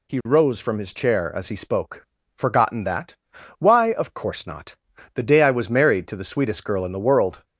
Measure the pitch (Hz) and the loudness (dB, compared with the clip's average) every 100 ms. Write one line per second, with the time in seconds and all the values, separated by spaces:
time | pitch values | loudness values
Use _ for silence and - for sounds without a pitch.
0 | _ 135 117 151 151 110 - 107 95 - | _ -6 2 4 4 0 -4 -4 -6 -4
1 | 127 107 82 - 92 104 - 104 85 - | 0 0 -2 -6 -8 -10 -2 -4 -4 -14
2 | _ _ _ _ 127 120 110 117 95 87 | _ _ _ _ 0 2 2 0 -4 -6
3 | 170 - _ - - _ 180 240 226 - | -8 -20 _ -20 -20 _ 4 6 4 -2
4 | 160 - 101 - - 76 - - _ - | -6 -6 -8 -8 -12 -14 -16 -20 _ -20
5 | - - 113 151 143 123 110 123 147 98 | -12 -8 2 4 4 2 -2 2 2 2
6 | 87 98 95 - 131 98 - 98 90 95 | -4 -10 -8 -4 -2 -4 -4 -4 -4 -2
7 | 113 135 95 - _ | 2 2 2 -4 _